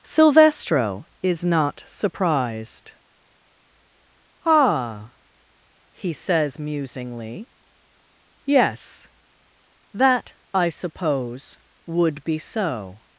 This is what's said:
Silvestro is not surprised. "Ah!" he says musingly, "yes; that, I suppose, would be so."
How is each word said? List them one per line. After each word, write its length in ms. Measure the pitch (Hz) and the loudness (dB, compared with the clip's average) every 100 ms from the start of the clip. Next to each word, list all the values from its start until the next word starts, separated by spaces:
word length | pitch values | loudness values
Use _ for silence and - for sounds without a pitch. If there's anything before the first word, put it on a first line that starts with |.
Silvestro 1000 | - - 311 277 311 - - 147 110 98 - _ | 0 6 6 8 6 4 0 0 0 -6 -12 _
is 240 | 185 175 | -4 0
not 380 | 175 165 143 - | 0 2 0 -4
surprised. 1080 | - - 196 - 180 147 123 110 110 - - _ _ _ _ _ _ _ _ _ _ _ _ _ _ _ 330 | -12 -4 -4 -2 0 0 -2 -6 -10 -14 -20 _ _ _ _ _ _ _ _ _ _ _ _ _ _ _ 2
"Ah!" 680 | 311 247 147 120 104 110 _ _ _ _ _ _ _ _ | 4 4 2 -2 -8 -14 _ _ _ _ _ _ _ _
he 200 | _ 180 | _ -6
says 460 | 156 - 165 147 - | -4 0 0 0 -4
musingly, 880 | 151 147 135 131 123 120 110 131 240 _ _ _ _ _ _ _ _ _ | -6 -6 -6 -8 -10 -10 -10 -10 -14 _ _ _ _ _ _ _ _ _
"yes; 680 | - 285 165 113 - - - _ _ _ _ _ _ _ _ | 2 4 4 -2 -12 -14 -16 _ _ _ _ _ _ _ _
that, 400 | 202 262 254 - _ _ | 0 2 2 -4 _ _
I 140 | 190 175 | 0 0
suppose, 920 | - 170 - 175 139 120 127 - - _ _ - | -2 -8 -4 -2 0 -4 -8 -12 -16 _ _ -4
would 380 | 170 165 147 | 0 2 0
be 140 | - 156 | -4 -4
so." 640 | - 226 185 117 95 104 _ | -4 -2 -2 -4 -8 -14 _